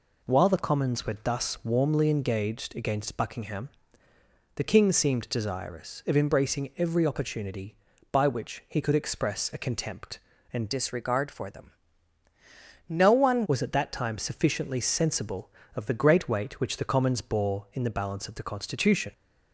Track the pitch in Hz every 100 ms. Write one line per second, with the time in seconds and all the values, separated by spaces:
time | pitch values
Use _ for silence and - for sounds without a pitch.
0 | _ _ - 131 190 185 - 143 135 123
1 | - 107 - 123 - - 117 120 143 151
2 | 151 147 131 113 104 113 - - 117 107
3 | 104 - 117 - 107 101 131 _ _ _
4 | _ _ _ _ _ - - 214 208 180
5 | 147 123 - 123 107 92 90 82 - -
6 | - 143 147 143 139 - 139 - 170 170
7 | 160 - 131 117 101 92 95 _ _ _
8 | _ 135 143 120 - - _ 156 143 147
9 | - - 113 98 - - - 113 - 92
10 | - - _ _ _ 123 107 135 - 123
11 | 113 127 143 - 98 - - _ _ _
12 | _ _ _ _ - - - - - 165
13 | 190 254 269 247 214 131 131 139 151 -
14 | 117 107 - - 151 - 139 131 - -
15 | 165 - 101 95 - - - - 110 117
16 | 147 175 - 104 107 - 127 - - 135
17 | 131 120 - 110 101 98 - - 120 104
18 | 101 101 - - - 101 - - 208 190
19 | 101 - _ _ _